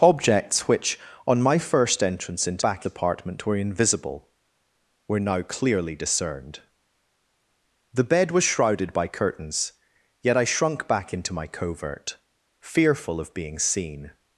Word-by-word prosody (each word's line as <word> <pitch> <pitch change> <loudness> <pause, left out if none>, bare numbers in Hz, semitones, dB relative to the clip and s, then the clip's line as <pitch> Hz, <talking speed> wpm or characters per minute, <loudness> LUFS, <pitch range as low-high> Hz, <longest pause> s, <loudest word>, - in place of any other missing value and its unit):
Objects 140 - +5
which, - - +2 0.3
on 125 -1 +4
my 140 +5 +5
first 125 -7 +3
entrance 90 -2 -1
into 90 +1 -1
back - - 0
apartment, 90 +1 -4
were 105 -1 0
invisible, 100 +2 0 0.8
were 105 0 +1
now 100 -3 -1
clearly 90 -5 -1
discerned. 70 -1 -2 1.3
The 130 0 +2
bed 170 +6 +3
was 180 0 +4
shrouded 95 -4 +2
by - - -1
curtains, 75 -1 -2 0.5
yet 125 0 +3
I 125 - +4
shrunk 155 +5 0
back 100 -4 -1
into 90 +1 -4
my 80 -3 -6
covert, 85 -3 -7 0.4
fearful 150 - +1
of 80 - -9
being 80 -3 -9
seen. 75 -6 -1
100 Hz, 135 wpm, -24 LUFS, 85-125 Hz, 1.3 s, Objects